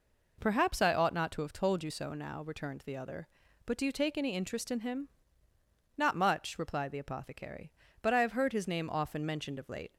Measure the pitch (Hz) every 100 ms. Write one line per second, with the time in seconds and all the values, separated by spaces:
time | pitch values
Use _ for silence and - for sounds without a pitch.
0 | _ _ _ - 220 214 349 - 185 -
1 | 165 175 160 - 151 - 190 185 156 -
2 | 143 147 147 143 151 156 147 135 - 135
3 | 131 - 165 _ _ _ - 240 269 -
4 | 302 294 277 185 190 233 - 240 240 254
5 | 285 _ _ _ _ _ _ _ _ -
6 | 294 165 196 156 - - 165 147 139 139
7 | 139 135 - - - - 160 _ - _
8 | 220 247 233 214 269 220 190 170 160 156
9 | 151 151 151 156 - 139 127 - 82